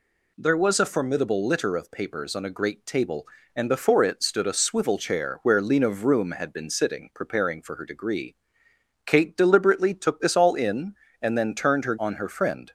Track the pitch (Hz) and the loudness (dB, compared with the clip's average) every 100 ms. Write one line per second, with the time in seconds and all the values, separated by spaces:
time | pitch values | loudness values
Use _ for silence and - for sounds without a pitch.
0 | _ _ _ - 160 165 196 196 196 160 | _ _ _ -4 0 2 2 2 0 0
1 | 131 135 120 104 107 165 104 87 - - | 0 0 0 0 0 0 0 -2 -6 -8
2 | 98 80 71 98 95 92 104 - - 139 | -8 -6 -8 -6 -8 -2 -4 -4 -4 -2
3 | 117 76 - - _ - 120 131 - 233 | -2 -4 -8 -20 _ -6 -2 0 4 4
4 | 101 - - 107 101 - - 226 - 101 | 2 0 -4 -2 -2 -2 -2 0 0 -2
5 | - 90 69 - 123 104 101 139 120 98 | -2 -2 -4 -2 2 4 4 2 2 0
6 | 120 131 90 82 82 80 78 - 151 69 | 2 2 0 -6 -8 -10 -8 -2 -2 -4
7 | - - - 113 92 80 - 76 76 73 | -12 -12 -4 -2 -2 -4 -12 -12 -12 -8
8 | 110 95 64 _ _ _ _ _ _ _ | -4 -4 -6 _ _ _ _ _ _ _
9 | - 151 160 - 185 190 190 - 190 190 | 2 2 2 2 6 6 6 2 0 0
10 | - 151 165 175 175 156 113 110 185 - | -4 0 0 4 4 2 -2 -2 -8 -14
11 | _ _ 113 117 110 104 143 143 127 113 | _ _ -2 0 -2 0 0 0 -2 -4
12 | 107 101 98 - 175 67 60 | -4 -4 -8 -4 -4 -4 -10